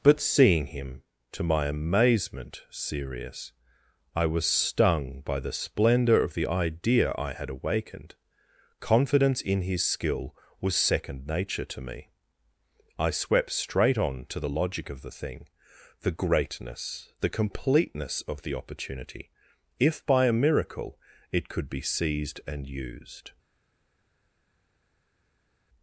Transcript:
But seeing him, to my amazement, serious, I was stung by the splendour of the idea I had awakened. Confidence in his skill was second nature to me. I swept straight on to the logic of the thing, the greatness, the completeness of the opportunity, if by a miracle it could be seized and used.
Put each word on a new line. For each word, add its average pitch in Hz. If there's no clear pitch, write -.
But 147
seeing 87
him, 67
to -
my 78
amazement, 80
serious, 65
I 85
was 80
stung 73
by 69
the 67
splendour 117
of 85
the 82
idea 87
I 69
had 71
awakened. 80
Confidence 135
in 98
his 90
skill 69
was 95
second 69
nature 80
to -
me. 60
I 82
swept -
straight 117
on 69
to -
the 73
logic 80
of 69
the 67
thing, -
the 92
greatness, 78
the 87
completeness -
of -
the 73
opportunity, -
if 151
by 131
a 120
miracle 113
it 87
could 76
be 69
seized 73
and 71
used. 65